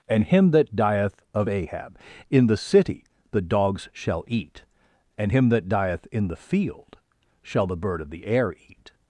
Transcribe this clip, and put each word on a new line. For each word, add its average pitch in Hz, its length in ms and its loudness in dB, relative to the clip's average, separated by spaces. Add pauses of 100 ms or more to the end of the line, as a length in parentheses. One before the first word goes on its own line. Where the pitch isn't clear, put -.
And 110 180 2
him 185 260 4
that 151 240 2
dieth 104 480 0 (100)
of 104 160 -2
Ahab 92 500 -6 (320)
in 131 180 4
the 110 100 2
city - 480 0 (260)
the 107 100 0
dogs 98 520 -2
shall 85 340 -6
eat, 110 360 -6 (540)
and 104 140 -2
him 127 200 4
that 113 200 2
dieth 98 440 -2
in 104 160 -2
the 85 80 -6
field - 640 -6 (440)
shall 107 240 -2
the 90 100 -4
bird 85 240 -4
of 76 100 -12
the 82 160 -14
air 110 280 -2 (140)
eat. - 240 -20 (180)